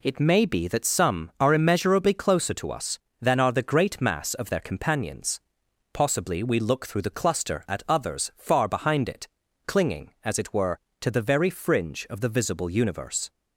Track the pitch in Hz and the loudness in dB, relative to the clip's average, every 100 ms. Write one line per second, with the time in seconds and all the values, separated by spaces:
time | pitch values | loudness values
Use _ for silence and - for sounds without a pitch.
0 | 139 - 151 190 226 87 87 117 - - | -4 0 4 4 4 0 0 -2 0 2
1 | 165 90 80 _ 135 156 160 175 185 190 | 2 2 -6 _ 4 4 4 4 4 4
2 | 202 196 - 180 - 107 76 58 - - | 2 0 2 2 0 -4 -6 -6 -8 -8
3 | _ _ 120 127 131 123 - 147 196 - | _ _ 0 4 4 2 2 2 2 0
4 | 120 76 - - 113 85 - 92 - 151 | -2 0 -6 -6 -4 -4 -4 -4 -2 -2
5 | 80 65 - - _ _ _ _ _ - | -4 -8 -8 -8 _ _ _ _ _ 0
6 | 147 - 92 85 120 117 110 127 - - | 0 0 -2 -4 0 0 2 -2 -2 -4
7 | - - 170 156 - - - 98 - 156 | -4 0 0 0 -4 -6 -4 -6 0 -2
8 | 104 69 - _ - 151 104 101 156 156 | -2 -6 -8 _ 0 2 2 0 0 0
9 | 160 - - _ _ _ - 202 165 76 | -2 -6 -18 _ _ _ -2 0 0 -2
10 | - _ 113 107 - 104 92 85 _ _ | -12 _ -4 -4 -2 -2 0 -4 _ _
11 | - 117 107 143 180 - - 131 82 - | -2 0 2 2 2 -2 2 2 0 -8
12 | - 110 120 120 107 85 90 98 113 76 | -10 -4 -2 0 -2 -2 -2 0 0 -2
13 | 64 - - _ _ | -8 -8 -8 _ _